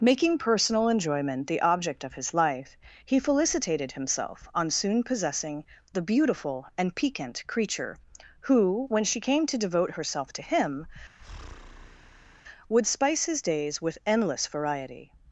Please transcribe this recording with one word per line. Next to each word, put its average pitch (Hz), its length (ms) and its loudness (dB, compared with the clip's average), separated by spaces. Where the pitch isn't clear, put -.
Making 277 360 4
personal 226 500 2
enjoyment 143 560 0
the 160 160 0
object 170 420 0
of 131 120 -10
his - 180 -6
life, 147 420 0
he 262 160 2
felicitated 262 720 0
himself - 640 -6
on 165 160 0
soon 214 340 0
possessing 156 600 -4
the 185 80 -2
beautiful 175 640 0
and 180 180 0
piquant 147 520 -4
creature, 175 500 -4
who, 226 480 4
when 214 160 2
she 220 160 -2
came 294 280 2
to 262 100 -2
devote 175 340 2
herself 147 400 -6
to - 100 -10
him, 160 440 0
would 226 200 4
spice 302 380 2
his 320 180 -2
days 151 360 -2
with 165 280 -4
endless 208 400 2
variety. 143 680 -6